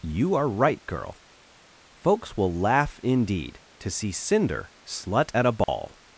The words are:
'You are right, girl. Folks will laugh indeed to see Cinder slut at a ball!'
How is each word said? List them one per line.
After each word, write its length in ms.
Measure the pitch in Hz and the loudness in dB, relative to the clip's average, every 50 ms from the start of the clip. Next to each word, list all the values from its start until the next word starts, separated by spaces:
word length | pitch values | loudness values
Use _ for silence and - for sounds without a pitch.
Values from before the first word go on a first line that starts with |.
| - | -4
'You 300 | 82 76 90 135 185 196 | -2 0 0 2 2 2
are 160 | 143 147 135 | 2 0 0
right, 340 | 98 104 131 151 139 - - | 2 2 2 2 2 -2 -6
girl. 320 | - 90 64 - 92 92 - - - - - - - - - - - - - - - - | -8 -8 -8 -8 -10 -12 -16 -20 -20 -20 -20 -20 -20 -20 -20 -20 -20 -20 -20 -20 -20 -20
Folks 420 | - - 170 208 226 - - - | -2 2 2 2 2 0 -8 -2
will 180 | - 98 92 85 | 0 0 0 0
laugh 460 | 87 92 104 127 139 147 139 - - - | 0 2 4 4 4 2 0 -4 -4 -2
indeed 580 | 120 131 127 117 92 101 87 69 58 - - - - - - | 0 2 2 2 2 0 -2 -2 -6 -12 -16 -20 -20 -20 -10
to 120 | - 98 | -6 -6
see 200 | - - 214 101 | -4 -2 -4 -4
Cinder 600 | 87 - - - 196 214 196 117 73 53 50 - - - - | -4 -4 0 2 2 2 2 0 -2 -4 -6 -10 -18 -20 -14
slut 460 | - - - - 90 98 123 156 - - | -12 -10 -8 -6 0 0 0 0 2 0
at 100 | 117 123 | 2 2
a 60 | 123 | 2
ball!' 480 | 117 107 104 - 64 50 50 - - - - - - | 2 2 0 0 0 -4 -6 -12 -16 -20 -20 -20 -20